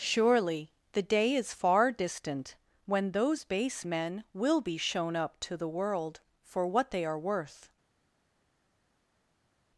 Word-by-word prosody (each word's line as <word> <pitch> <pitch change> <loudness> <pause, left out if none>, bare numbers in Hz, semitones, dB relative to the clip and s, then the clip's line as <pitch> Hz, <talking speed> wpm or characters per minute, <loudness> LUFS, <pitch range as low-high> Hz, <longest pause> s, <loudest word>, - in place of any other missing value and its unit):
Surely, 220 - +3 0.2
the 205 - +1
day 220 +7 +3
is 255 -5 -1
far 200 +7 +5
distant 165 - -5 0.3
when 195 -1 +1
those 270 +10 +1
base 215 +3 -2
men 170 +4 -3
will 270 +12 +3
be 175 - -4
shown 165 0 -1
up 160 -2 -3
to 175 - -6
the 165 -1 -4
world 170 -2 -3 0.2
for 180 -2 -2
what 250 +8 +2
they 180 -4 -2
are 155 0 -2
worth. 175 -2 -5
190 Hz, 135 wpm, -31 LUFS, 165-220 Hz, 0.3 s, far